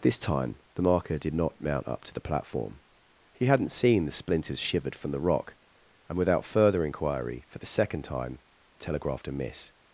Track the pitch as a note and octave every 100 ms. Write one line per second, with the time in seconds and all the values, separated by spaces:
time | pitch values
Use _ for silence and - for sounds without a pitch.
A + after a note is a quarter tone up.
0 | B2 A#2 - C#2+ B1 G#1 _ - F2+ F2+
1 | - D#2 D#2+ D#2+ D#2+ - D2+ C#2 - A#1+
2 | - - - D2 - C2 G#1 - _ _
3 | _ _ _ _ B2 C3+ F#2 - B2 G#2+
4 | D2+ - - E2 - C2+ - F2 C#2+ -
5 | D2+ C#2 E2+ D#2 - - _ _ _ _
6 | _ E2+ F2+ F2 - G#2+ G#2 F#2+ D#2 -
7 | D2+ C2+ A#1+ A#1+ - - - - G#2 D#2
8 | C2+ B1+ B1 C2 _ _ _ _ - D2+
9 | D2 C2+ - C#2 B1+ - - _ _